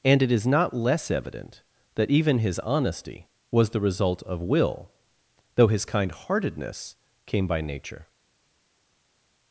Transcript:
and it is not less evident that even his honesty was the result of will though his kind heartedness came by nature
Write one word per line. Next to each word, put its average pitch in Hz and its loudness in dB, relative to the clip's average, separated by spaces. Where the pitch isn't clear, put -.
and 135 6
it 123 2
is 113 2
not 151 2
less 123 0
evident 57 -6
that 110 0
even 143 4
his 104 0
honesty 98 -4
was 117 4
the 107 -2
result 92 0
of 90 -6
will 101 -2
though 120 8
his 104 0
kind 98 -2
heartedness 82 -6
came 95 0
by 82 0
nature 73 -10